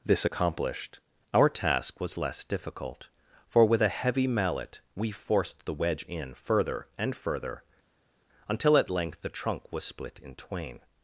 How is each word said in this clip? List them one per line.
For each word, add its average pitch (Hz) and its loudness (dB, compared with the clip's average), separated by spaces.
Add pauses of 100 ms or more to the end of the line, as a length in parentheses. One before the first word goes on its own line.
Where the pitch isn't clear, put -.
This - 4
accomplished, - -2 (340)
our 131 8
task 73 -2
was 90 -4
less 69 -4
difficult, - -6 (400)
for 117 6
with 110 4
a 107 4
heavy 127 0
mallet 90 -2 (120)
we 110 -2
forced - 0
the 85 -4
wedge 82 0
in 73 -8
further 76 0 (100)
and 120 -4
further, 67 -6 (840)
until 151 4
at 123 4
length 85 -2
the 85 -4
trunk - -4 (100)
was 80 -2
split - -8
in 67 -14
twain. 78 -8 (240)